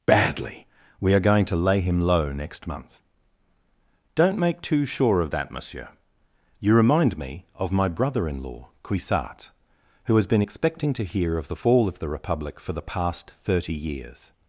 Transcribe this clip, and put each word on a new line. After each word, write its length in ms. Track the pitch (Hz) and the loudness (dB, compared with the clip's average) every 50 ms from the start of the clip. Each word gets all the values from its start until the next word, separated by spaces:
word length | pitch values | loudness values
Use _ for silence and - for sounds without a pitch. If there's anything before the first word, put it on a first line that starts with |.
| _ | _
"Badly! 600 | - - 101 - 78 71 69 65 55 - - - _ _ _ _ _ _ _ | 4 4 4 4 0 -2 -6 -10 -10 -12 -16 -20 _ _ _ _ _ _ _
We 140 | - 95 98 | 2 2 2
are 60 | 101 | 4
going 260 | 90 104 104 104 98 | 4 4 4 4 2
to 100 | - 98 | 0 0
lay 240 | 85 87 95 98 101 | 0 2 2 0 0
him 220 | 87 90 90 90 | 0 0 0 2
low 300 | 87 90 90 85 76 71 | 2 2 2 2 0 -2
next 360 | 69 71 73 73 - - - | -4 -8 -8 -10 -12 -12 -10
month." 320 | 87 73 64 65 _ - _ _ _ _ _ _ _ _ _ _ _ _ _ _ _ _ _ _ _ _ _ _ _ _ | -10 -10 -10 -12 _ -20 _ _ _ _ _ _ _ _ _ _ _ _ _ _ _ _ _ _ _ _ _ _ _ _
"Don't 240 | - 165 190 190 | 2 2 2 2
make 240 | 220 175 175 165 - | 0 0 0 -2 -2
too 240 | - - 160 147 143 | -4 0 0 0 0
sure 360 | 131 - - 135 117 101 90 | -2 0 0 2 2 4 2
of 100 | 82 76 | 0 0
that, 200 | 80 76 67 - | -2 -6 -6 -6
Monsieur. 380 | - 64 - - - 65 60 - - _ _ _ _ _ _ _ _ _ _ _ _ _ | -8 -10 -10 -10 -12 -12 -14 -16 -20 _ _ _ _ _ _ _ _ _ _ _ _ _
You 140 | 98 101 113 | 2 4 6
remind 440 | 117 110 117 143 165 170 117 82 | 6 6 6 4 4 4 2 0
me 280 | 76 69 65 73 92 - _ _ | -2 -8 -8 -10 -12 -14 _ _
of 160 | - 98 87 | -6 -4 0
my 160 | 95 95 95 | 2 2 2
brother 400 | 95 82 87 123 143 127 120 90 | 0 0 -2 -2 -2 0 -2 -2
in 140 | 78 71 67 | -2 -4 -6
law, 280 | 65 65 60 58 60 - _ _ - | -8 -10 -12 -14 -18 -20 _ _ -6
Cuissart, 680 | - 104 87 - - 107 85 62 55 - - - - _ _ _ _ _ _ _ _ _ _ _ | -4 -4 -2 0 0 0 -2 -2 -6 -14 -18 -20 -20 _ _ _ _ _ _ _ _ _ _ _
who 100 | - 113 | 4 4
has 120 | 113 98 | 4 4
been 140 | - 117 104 | 4 2 2
expecting 540 | 101 - - - - 160 160 - - 147 131 | 2 0 -2 -2 -2 -2 -2 0 -2 -2 -2
to 100 | - 107 | -2 -6
hear 340 | 85 - 98 87 85 82 | -4 -2 0 0 2 0
of 120 | 82 78 - | -2 -2 -6
the 80 | 82 | -10
fall 340 | - - 120 123 127 113 95 | -2 2 4 4 4 4 2
of 100 | 85 - | -2 -4
the 100 | - 73 | -6 -6
Republic 520 | 76 76 - - 85 76 73 73 - - | -6 -6 -4 -4 -4 -4 -4 -8 -10 -10
for 120 | - - | -10 -8
the 100 | 82 78 | -8 -8
past 480 | - - - 92 87 87 82 - - - | -8 -8 -4 -2 -2 -2 -2 -4 -10 -10
thirty 420 | - _ - - 95 87 - - | -20 _ -4 -2 -2 0 0 -2
years." 600 | 82 73 76 80 71 65 60 60 62 - - - _ _ _ | -6 -4 -4 -6 -6 -6 -10 -14 -16 -18 -20 -20 _ _ _